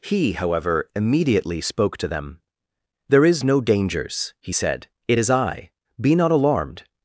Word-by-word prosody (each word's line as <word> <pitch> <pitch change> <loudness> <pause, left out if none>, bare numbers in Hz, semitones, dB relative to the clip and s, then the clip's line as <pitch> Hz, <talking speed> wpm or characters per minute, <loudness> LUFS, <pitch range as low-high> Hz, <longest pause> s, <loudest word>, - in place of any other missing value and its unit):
He, 195 - -1
however, 85 -3 -2
immediately 105 - 0
spoke - - -1
to - - -4
them. 75 +3 -9 0.7
"There 140 +2 +7
is 170 -4 +3
no 135 +1 +3
dangers," 100 -6 -1
He - - -10
said; - - -2 0.2
"it 120 0 +3
is 115 +2 +1
I; 130 0 -1 0.3
be 140 +4 +4
not 165 -1 +3
alarmed." 145 -2 0
125 Hz, 155 wpm, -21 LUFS, 95-145 Hz, 0.7 s, There